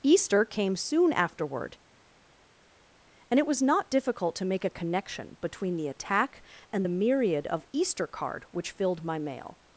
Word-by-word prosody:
Easter 275 - +6
came 205 -3 -1
soon 315 - +3
afterward, - - -2 1.5
and 245 +3 +6
it 295 - +3
was 290 -3 +1
not 305 +9 +3
difficult 245 -10 0
to 190 - -3
make 190 +1 -1
a - - +2
connection 180 +3 -5
between 175 +1 -4
the 155 -2 -3
attack 200 - 0 0.3
and 200 -3 0
the 180 - 0
myriad 200 - +2
of 165 -1 -4
Easter 355 +6 0
card - - -7
which 175 +2 -5
filled 180 -5 -2
my 160 -1 -3
mail. 145 -3 -9
195 Hz, 160 wpm, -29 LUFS, 175-270 Hz, 1.5 s, Easter